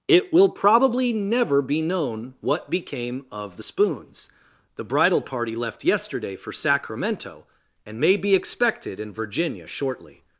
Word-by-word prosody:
It 365 -1 +5
will 380 +4 +8
probably 240 - +3
never 210 - +1
be 145 +3 -1
known 130 -9 -3
what 150 - -2
became 130 -6 -4
of 105 -3 -10
the - - -5
spoons. - - -2 0.5
The - - -7
bridal - - +3
party 120 -3 -5
left 115 -2 -5
yesterday 95 - 0
for - - -10
Sacramento, - - -2 0.4
and 110 +2 -11
may 190 +8 +5
be 200 -1 +3
expected 220 - 0
in 105 -2 -8
Virginia 110 +10 -4
shortly. 135 -2 -5
145 Hz, 145 wpm, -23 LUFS, -, 0.5 s, will